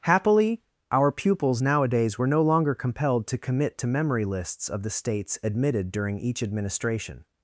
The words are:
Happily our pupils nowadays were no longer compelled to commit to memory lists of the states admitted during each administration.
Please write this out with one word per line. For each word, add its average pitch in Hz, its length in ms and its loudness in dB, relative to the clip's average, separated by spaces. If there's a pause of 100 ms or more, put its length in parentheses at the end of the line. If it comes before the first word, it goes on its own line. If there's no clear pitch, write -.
Happily 214 600 2 (280)
our 139 200 4
pupils 139 500 2
nowadays 123 580 2
were 127 80 0
no 151 160 2
longer 156 320 2
compelled 123 540 -2
to 123 100 -4
commit 131 400 -2
to - 80 -4
memory 127 400 0
lists 95 420 -6
of 101 140 -6
the 110 80 -4
states - 540 -4
admitted 110 480 -2
during 101 280 -2
each 120 220 -4
administration. 107 840 -4 (180)